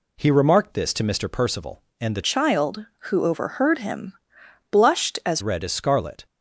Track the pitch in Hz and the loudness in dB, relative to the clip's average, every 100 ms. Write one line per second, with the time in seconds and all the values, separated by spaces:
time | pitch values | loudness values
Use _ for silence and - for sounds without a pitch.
0 | _ - 147 139 143 185 - - 85 - | _ -2 2 4 6 4 2 -4 -4 -2
1 | 107 98 95 - 123 - 78 - _ _ | -2 -2 -4 -2 -4 -4 -10 -14 _ _
2 | 113 101 - 254 302 175 147 208 214 _ | -4 -2 -2 0 2 0 -2 -6 -18 _
3 | - 190 170 165 - - 277 320 208 71 | -4 0 0 -2 -6 0 0 0 -4 -8
4 | 190 _ _ _ - _ _ 202 240 349 | -10 _ _ _ -20 _ _ 4 4 4
5 | - - - 160 104 90 90 - 139 139 | -4 -4 -6 -4 -2 -4 -4 -4 0 0
6 | 80 - - _ | -2 -14 -20 _